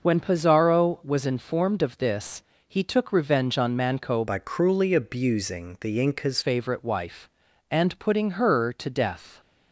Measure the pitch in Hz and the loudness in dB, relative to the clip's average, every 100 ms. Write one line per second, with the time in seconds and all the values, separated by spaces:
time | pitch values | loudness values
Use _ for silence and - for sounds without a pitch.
0 | 175 165 - 175 160 156 170 170 175 170 | 2 0 0 2 6 6 6 4 2 -2
1 | 139 143 131 127 - 165 185 208 143 - | -2 -2 0 -4 -4 -2 0 0 -2 0
2 | 123 104 - - _ _ _ 196 185 254 | -2 -2 -6 -14 _ _ _ -4 0 -2
3 | 247 190 147 139 127 135 120 123 127 131 | 0 -2 2 2 2 0 0 0 -2 -2
4 | - 117 107 98 - - 175 190 190 170 | -2 -2 -2 -4 -6 0 2 2 2 0
5 | 110 123 127 110 95 90 85 90 110 107 | 0 -2 0 0 -2 -8 -12 -8 -4 0
6 | 139 139 143 127 - 123 120 123 117 101 | 0 0 -4 -2 -2 -2 -2 -6 -2 -4
7 | 87 - - _ _ _ _ 156 175 - | -4 -12 -20 _ _ _ _ 0 0 0
8 | - 214 214 185 233 131 117 - 143 127 | -2 0 -2 0 2 2 0 -4 -6 -2
9 | 107 85 - - _ _ _ | -2 -2 -18 -20 _ _ _